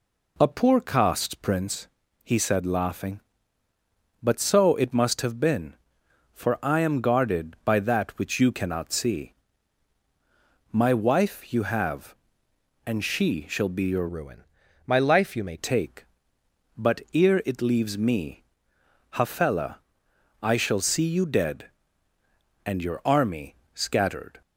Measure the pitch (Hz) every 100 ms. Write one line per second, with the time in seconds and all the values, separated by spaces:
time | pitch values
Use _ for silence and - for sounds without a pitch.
0 | _ _ _ _ 151 - 247 262 - 135
1 | 98 - - - - 92 95 - - _
2 | _ _ - 117 - 95 90 90 90 90
3 | 98 101 _ _ _ _ _ _ _ _
4 | _ _ 117 117 - 202 190 - 127 120
5 | 120 - 123 117 151 123 76 - _ _
6 | _ _ _ - - 120 135 160 160 139
7 | 117 123 123 87 80 - - 107 101 117
8 | 95 - 98 - 127 - 90 82 78 -
9 | 120 85 65 _ _ _ _ _ _ _
10 | _ _ _ _ _ _ _ 110 120 123
11 | 110 151 202 - - 120 98 110 87 71
12 | - _ _ _ _ _ _ _ - 113
13 | 98 - 196 85 78 - 101 90 95 92
14 | 87 85 69 60 _ _ _ _ - 127
15 | 135 170 - 117 95 82 - 123 78 -
16 | _ _ _ _ _ _ _ - 113 110
17 | - 156 185 190 139 123 120 120 110 101
18 | 113 113 76 - _ _ _ _ _ _
19 | _ - 120 - 170 90 67 - _ _
20 | _ _ _ _ 107 117 - 104 - -
21 | 160 170 180 123 80 67 - _ _ _
22 | _ _ _ _ _ _ - 95 87 82
23 | 135 143 117 80 69 _ _ - - 110
24 | 95 80 - - _